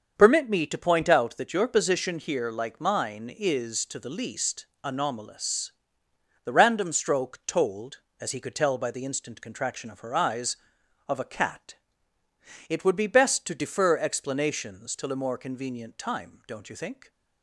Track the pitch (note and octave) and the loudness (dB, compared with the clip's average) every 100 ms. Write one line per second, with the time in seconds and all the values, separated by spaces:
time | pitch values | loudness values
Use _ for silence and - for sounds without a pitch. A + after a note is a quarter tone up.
0 | _ - G#3 D#4+ B3+ G3 D3 D#3+ F3 E3+ | _ 8 8 8 2 -2 -2 -2 2 2
1 | D#3 D#3 A#2 - B2+ E3 B3 A3+ F3 F3 | 6 6 4 -4 -4 0 2 2 2 0
2 | - E3 - C3+ A#2 A2+ A2+ _ E3 G3+ | 0 -6 -4 -4 -4 -4 -6 _ -2 0
3 | A#2 G#2+ A#2 - G3+ C3+ A#2 A2+ - B2+ | -4 -8 -14 -4 -2 0 -2 -6 -6 -8
4 | B2 F3+ A3 G#2 - - - _ C#3+ C3 | -8 -8 -8 -4 -6 -6 -16 _ -8 -4
5 | C#3+ A#2 G#2 - - - - _ _ _ | -4 -4 -12 -10 -6 -6 -8 _ _ _
6 | _ _ _ _ - C3+ A3+ A3 F3+ D3+ | _ _ _ _ 2 6 6 4 -2 -2
7 | - C#3+ B2+ - - F3+ B2+ G2 B2 - | 0 0 -2 -8 -4 0 0 -2 -14 -18
8 | _ _ A#2+ B2+ C3 - D3 B2+ B2 B2 | _ _ -8 -8 -8 0 0 2 -4 -4
9 | C3 C3 - A2 A#2 G#2+ C3 - A2+ G#2 | -8 -8 -10 -16 -14 -6 -6 -6 -16 -14
10 | A#2 D3 D#3+ A#2 B2 - _ _ _ _ | -4 0 0 -2 -6 -8 _ _ _ _
11 | - C3 B2 - B2 - - - _ _ | -6 -4 -4 -2 -2 -2 -20 -20 _ _
12 | _ _ _ _ - - - D#3+ F#3+ F3+ | _ _ _ _ -20 -20 -6 2 2 2
13 | G#3 B3+ C4 - - D#3 D3 - F#3 D3 | 4 6 6 2 -4 -6 -4 2 4 4
14 | D3 - C#3+ C3+ D3+ - A2 F#2+ A#2 - | 2 -4 -4 0 0 -2 -10 -14 -12 -8
15 | C#3 C3+ C3 B2 C3+ B2+ C3+ A#2+ A2+ - | -6 -4 -4 -4 -8 -8 -8 -8 -12 -10
16 | A3+ F#3+ E2+ - - A2 F#2+ A2+ E3+ C#4 | -6 -6 -8 -20 -14 -14 -12 -10 -10 -12
17 | - _ _ _ | -20 _ _ _